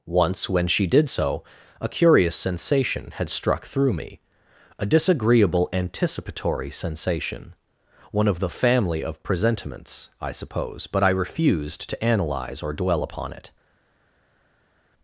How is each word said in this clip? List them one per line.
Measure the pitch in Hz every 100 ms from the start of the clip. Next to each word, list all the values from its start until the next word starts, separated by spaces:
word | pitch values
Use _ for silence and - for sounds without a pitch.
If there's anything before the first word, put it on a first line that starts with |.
Once, | - 87 82 - -
when | 90 87
she | - 92
did | 135 156
so, | - 71 71 - - - _
a | -
curious | - 170 135 85 -
sensation | 95 87 - 139 127 - - -
had | 85
struck | - - 76 -
through | 135 139
me, | 85 55 - _ _ _ _ _ -
a | 104
disagreeable | 156 - 156 110 120 95 87 87
anticipatory | 92 90 - 175 - - - 87 71 69
sensation, | - 87 80 - 82 - - 78 - _ _ _ _ -
one | 104 107
of | 87
the | 92
family | - 123 123 95 80
of | 71 80
presentiments, | - 90 113 117 - 60 - - - _
I | 71
suppose, | - 78 82 65 - -
but | 98
I | 95
refused | 95 90 - 165 85 73 - -
to | -
analyze | 117 110 78 67 62 78
or | 76
dwell | 76 92 82
upon | 73 - 67
it. | - - _ _ _ _ _ _ _ _ _ _ _ _ _ _ _